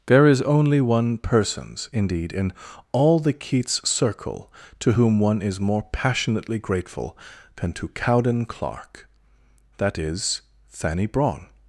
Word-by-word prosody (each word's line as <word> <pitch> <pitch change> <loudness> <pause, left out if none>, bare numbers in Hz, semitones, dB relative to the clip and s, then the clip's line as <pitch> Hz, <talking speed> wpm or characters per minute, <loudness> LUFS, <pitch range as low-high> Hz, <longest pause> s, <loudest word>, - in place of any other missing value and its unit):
There 135 +4 +9
is 135 -3 +6
only 145 +1 +4
one 115 -2 +1
persons, 105 +2 -1
indeed, 90 -6 -2
in 95 0 -3 0.4
all 160 +4 +5
the 150 -2 +1
Keats 130 -3 -1
circle - - -1 0.3
to 125 - +3
whom 115 -2 +4
one 105 0 +2
is 100 -2 -3
more 105 +2 0
passionately 115 -3 -1
grateful 95 -4 -5 0.4
than - - -5
to - - -8
Cowden 120 -1 +1
Clarke: - - -10 0.7
that 100 -1 -1
is 80 +3 -2 0.3
Fanny 80 - -3
Brawne. - - -2
115 Hz, 135 wpm, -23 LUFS, 100-125 Hz, 0.7 s, There